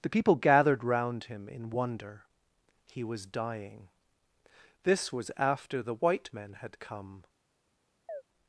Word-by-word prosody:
The - - -4
people 220 -3 +5
gathered 145 -4 +6
round 120 -1 -1
him 105 -4 -14
in 115 0 -12
wonder. 110 -4 -6 0.7
He 125 - -9
was 115 -4 -8
dying. 105 -1 -9 0.9
This 190 -5 +2
was 120 -3 -6
after 135 -1 -1
the 120 +1 -6
white 170 - 0
men 105 -1 -13
had 100 - -15
come. 95 -2 -14
115 Hz, 125 wpm, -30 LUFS, 105-135 Hz, 0.9 s, gathered